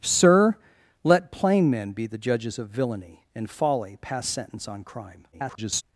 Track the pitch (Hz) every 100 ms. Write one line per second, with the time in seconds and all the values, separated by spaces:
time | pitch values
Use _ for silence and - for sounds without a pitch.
0 | - - 180 185 214 214 _ _ _ _
1 | 156 175 175 - 190 202 165 117 101 101
2 | 113 110 120 120 113 107 110 110 127 107
3 | 87 82 _ 113 110 - 156 135 98 101
4 | - 131 - - 120 104 - 101 98 120
5 | 98 90 - - 135 - 107 - -